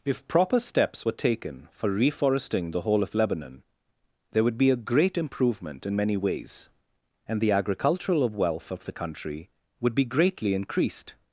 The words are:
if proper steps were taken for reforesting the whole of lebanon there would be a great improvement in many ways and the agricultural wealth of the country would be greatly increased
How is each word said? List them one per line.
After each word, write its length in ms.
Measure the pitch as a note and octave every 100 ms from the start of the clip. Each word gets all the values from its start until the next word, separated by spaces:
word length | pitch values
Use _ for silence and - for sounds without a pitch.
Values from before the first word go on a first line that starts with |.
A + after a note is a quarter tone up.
if 240 | C#3 B2+ -
proper 320 | E3+ F#3 B3
steps 480 | - - G#2 -
were 220 | A#2 - B2+
taken 400 | A2+ D#2+ C2 D2
for 180 | _ G#2
reforesting 800 | G2 C3 - C#3 C3+ - G2+ E2+
the 120 | F2
whole 200 | G2+ G#2
of 140 | G2 A2
lebanon 480 | G#2+ E2+ C#2 C2 _ _ _ _ _ _ _
there 140 | G#2+
would 120 | A2+ A#2
be 140 | C3
a 60 | B2+
great 420 | A2 B2 F#3 F3+
improvement 680 | D#3+ - B2 A2 E2 C#2
in 120 | G2 G2+
many 200 | G#2 G2+
ways 520 | F#2+ D2+ A1+ - - _ _ _ _ _ -
and 140 | A2
the 100 | G#2+
agricultural 800 | G2 G2 F#2+ C#3 F3+ - E3 B2
wealth 420 | G#2+ F2+ D#2+ -
of 140 | F#2
the 80 | -
country 580 | - E2 D#2 D#2 D2+ E2+ _ _ _
would 160 | A#2+ A#2
be 80 |
greatly 500 | B2+ C3 F#3 - G#2
increased 600 | G2 G2 - B2 - - - _